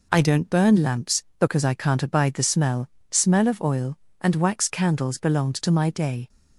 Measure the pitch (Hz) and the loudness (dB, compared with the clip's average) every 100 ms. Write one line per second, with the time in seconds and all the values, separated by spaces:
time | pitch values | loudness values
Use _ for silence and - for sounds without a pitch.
0 | _ 175 151 147 170 180 208 202 143 123 | _ 2 4 2 0 2 4 4 2 -4
1 | - - - _ 160 151 139 131 147 131 | -4 -6 -8 _ 0 2 0 0 -2 -2
2 | 143 156 139 135 131 170 139 123 131 - | 0 0 0 -2 -2 0 0 -2 -6 -14
3 | _ - 190 185 220 214 151 131 127 147 | _ -2 2 2 2 0 -2 -2 -4 -8
4 | - _ 185 165 180 214 - - 185 147 | -18 _ -2 2 0 -2 -6 -2 0 0
5 | 131 127 160 151 135 131 - 165 156 160 | -2 -2 0 0 0 -2 0 0 0 -2
6 | 147 123 127 _ _ | -4 -6 -10 _ _